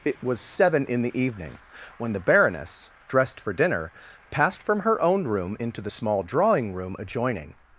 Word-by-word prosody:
It 150 - -3
was 125 -3 -2
seven 165 -8 +3
in 120 -1 -1
the 120 - -3
evening 115 - -4 0.4
when 115 -1 -4
the 100 - -3
Baroness, 90 - +3 0.2
dressed 130 0 +2
for - - -5
dinner, - - 0 0.4
passed - - +1
from 210 0 +1
her 225 +1 +2
own 185 +1 +3
room 100 -1 -3
into 115 -1 -6
the 105 0 -7
small 105 -1 -2
drawing 120 - +2
room 90 +1 -8
adjoining. - - -4
120 Hz, 175 wpm, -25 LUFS, 100-145 Hz, 0.4 s, seven